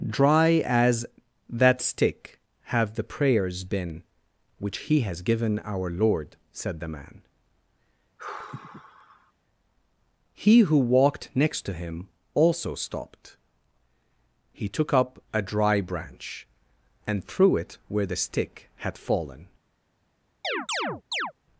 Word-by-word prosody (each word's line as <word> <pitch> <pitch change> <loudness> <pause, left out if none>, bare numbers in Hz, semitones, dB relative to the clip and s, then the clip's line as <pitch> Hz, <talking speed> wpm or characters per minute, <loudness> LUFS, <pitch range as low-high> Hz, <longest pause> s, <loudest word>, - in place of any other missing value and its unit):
Dry 155 +7 +5
as 120 -1 +3 0.4
that 125 +1 +5
stick - - -1 0.2
have 115 -3 -1
the 110 - -3
prayers 105 -12 0
been 90 -3 -5 0.5
which 100 0 -5
he 150 -2 +2
has 90 -6 -5
given 110 0 0
our 95 -4 -4
Lord," 85 -4 0 0.2
said 80 - -6
the 85 - -7
man. 75 -3 -12 3.1
He 225 +3 +7
who 155 -8 +5
walked 130 +3 +3
next 150 +4 +1
to 100 - -5
him 85 +2 -9 0.3
also 165 +2 +3
stopped. - - -9 1.2
He 100 - -6
took 150 +8 -2
up 130 -1 +2
a 110 - +1
dry 105 0 +2
branch 90 -3 -9 0.6
and 105 -3 -2
threw 190 0 +4
it - - -7
where 105 -1 -1
the 90 -1 -5
stick - - -3
had - - -6
fallen. 75 +3 -4
110 Hz, 110 wpm, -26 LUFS, 90-130 Hz, 3.1 s, He